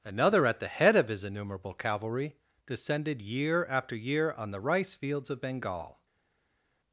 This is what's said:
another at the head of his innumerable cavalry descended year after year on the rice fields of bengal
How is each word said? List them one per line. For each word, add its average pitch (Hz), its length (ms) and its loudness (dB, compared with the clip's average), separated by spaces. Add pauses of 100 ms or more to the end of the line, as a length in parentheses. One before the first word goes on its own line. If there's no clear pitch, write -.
another 143 440 4
at 113 120 2
the 101 80 -4
head 208 280 6
of 139 140 6
his 101 140 -4
innumerable 98 520 -6
cavalry 113 600 -2 (300)
descended 147 560 -4
year 143 460 0
after 131 280 -2
year 143 380 0
on 110 160 -6
the 98 120 -6
rice 170 340 0
fields 139 340 -6
of 135 140 -6
bengal 110 580 -6 (920)